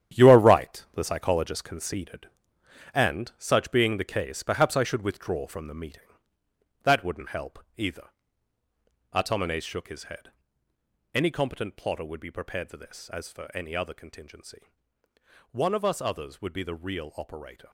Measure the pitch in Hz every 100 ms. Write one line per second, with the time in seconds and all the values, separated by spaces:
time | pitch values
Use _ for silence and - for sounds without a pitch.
0 | _ - 127 123 107 82 64 - - -
1 | 85 82 - 87 80 78 - 101 - 104
2 | 82 - - _ _ _ _ - - 139
3 | 107 78 117 _ - 113 - 123 113 104
4 | 95 110 69 - - 101 151 139 123 117
5 | 101 - - 80 - 85 76 78 80 -
6 | _ _ _ _ _ _ _ _ 135 139
7 | 87 82 - 87 67 - - - 104 -
8 | - _ _ _ _ _ _ _ _ _
9 | _ 98 - 107 87 80 - 92 - 76
10 | - - - _ _ _ _ _ _ _
11 | _ - 165 - 135 - 104 - 104 87
12 | 78 80 85 92 87 92 - 76 - -
13 | - 87 - - 78 90 82 87 85 78
14 | 80 - 73 - - - _ _ _ _
15 | _ _ _ - _ 117 170 214 202 175
16 | 123 90 71 67 95 90 87 82 90 90
17 | 76 - 80 78 67 65 -